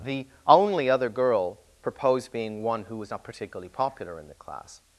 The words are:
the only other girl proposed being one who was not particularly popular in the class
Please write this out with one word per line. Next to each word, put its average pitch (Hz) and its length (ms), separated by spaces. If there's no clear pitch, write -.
the 135 240
only 170 420
other 127 200
girl 107 500
proposed 127 500
being 110 300
one 113 220
who 110 120
was 104 140
not 107 140
particularly 95 440
popular 95 500
in 76 100
the 73 60
class - 460